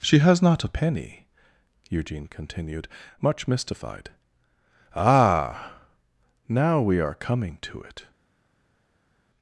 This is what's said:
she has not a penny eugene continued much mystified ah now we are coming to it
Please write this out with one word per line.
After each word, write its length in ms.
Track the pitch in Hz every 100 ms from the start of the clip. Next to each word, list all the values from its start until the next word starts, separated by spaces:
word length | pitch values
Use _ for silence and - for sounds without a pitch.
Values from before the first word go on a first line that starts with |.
she 180 | - 151
has 220 | 165 175
not 220 | 180 160
a 40 | -
penny 600 | - 160 113 57 - _ _ _ _ _ _ _
eugene 360 | 85 78 78 71
continued 600 | - 76 - 80 78 - - - _
much 260 | 143 151 -
mystified 640 | 127 - - - 50 - _ _ _ _ _ _ _ _ -
ah 800 | 104 135 110 85 64 - - - _ _ _ _ _ _ -
now 320 | 117 156 160
we 200 | 107 90
are 140 | 76
coming 440 | - - 123 95 73
to 200 | - -
it 240 | - - - _ _ _ _ _ _ _ _ _ _ _ _ _